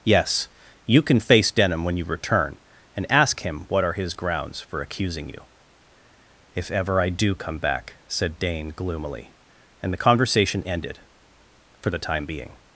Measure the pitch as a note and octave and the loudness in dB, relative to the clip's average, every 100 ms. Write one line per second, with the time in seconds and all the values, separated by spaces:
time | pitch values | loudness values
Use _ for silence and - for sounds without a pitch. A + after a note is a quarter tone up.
0 | A2+ G2 - - - _ - - - B2 | 6 4 4 -4 -6 _ -20 -12 4 4
1 | - B2 - A#2 G2+ - G2 E2 F2 F2 | 6 2 6 6 6 2 2 2 0 -2
2 | E2+ D#2 - G#2+ C#2+ - _ - _ - | -2 -4 0 0 0 -6 _ -20 _ -8
3 | F#2 C#3 C#3+ - F2 D2+ E2+ G2 F2+ F#2 | 2 4 4 0 -6 -8 -2 0 0 -2
4 | F2+ - F2+ D#2+ D2 D#2+ - D#2 C#2 - | -6 -4 -4 -4 -6 -12 -10 -8 -8 -4
5 | F#2+ D#2+ C#2+ - - _ _ _ _ _ | -4 -4 -10 -14 -20 _ _ _ _ _
6 | _ _ _ _ _ - F2 G2+ F#2 F#2+ | _ _ _ _ _ -8 -4 -4 0 2
7 | F2+ F2+ G#2 F#2+ - D#2+ D2 C2+ - - | 2 0 0 0 -6 -4 -2 -4 -8 -20
8 | _ - F2+ D#2+ F#2 D#2+ D#2 D2+ F#2 D#2+ | _ -4 -4 -4 -6 -4 -8 -8 -6 -6
9 | D2 A#1 - _ _ _ _ _ F#2+ F2+ | -8 -10 -14 _ _ _ _ _ -6 2
10 | B2+ A#2+ B2+ A2+ G2 G2+ F2 F2 - - | 4 4 4 2 2 -2 -4 -6 -6 -12
11 | _ _ _ _ _ _ _ _ G#2+ E2+ | _ _ _ _ _ _ _ _ -6 -6
12 | - D#2+ D2 D#2 - - _ | -4 -4 -4 -10 -12 -18 _